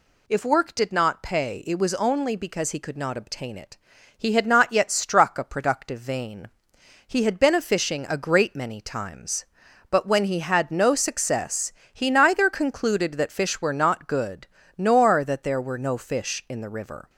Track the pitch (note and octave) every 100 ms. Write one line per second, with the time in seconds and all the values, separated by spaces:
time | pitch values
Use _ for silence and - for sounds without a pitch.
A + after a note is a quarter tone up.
0 | _ _ _ G#3+ B3 D#4 F4 - G#3+ F3+
1 | E3 - - F3 B2+ G2 - F3 F#3+ F3
2 | A3+ C#4+ C4+ G#3+ F#3+ E3+ D#3+ D3+ - C#3+
3 | C#3 A#2+ G#2+ - B2+ G2 - - _ _
4 | _ _ A3+ A3 A3 A#3+ - A3 - -
5 | - G3+ D#3 - B2 C#3+ C#3 C3 - A#2+
6 | B2 C3 A#2 G2+ - _ _ _ _ _
7 | _ B3+ A3 F#3 C#4 E4+ - F#3 - D3
8 | C3+ D3+ D3 F3 G#3 C#3+ A#2+ G#2+ - A#2
9 | G2 C#2 - - - _ _ _ _ F#3+
10 | G3 G#3 G3 F3+ D#3 F3+ E3 E3 A3 C#4
11 | - - - B2+ F2+ - - _ _ -
12 | C4 C4+ D4+ F#4+ G4 - C#4+ - A#3 G3+
13 | E3+ D3 D3 - F#3+ - D#3+ C#3+ D#3 F3
14 | - C#3+ G#2+ F2+ - _ _ - G3+ A#3+
15 | A#3+ E3+ C#3 C#3 C#3+ C3+ B2+ B2+ C3+ B2
16 | - C3 - - _ A#2+ A2 A2 G#2 -
17 | -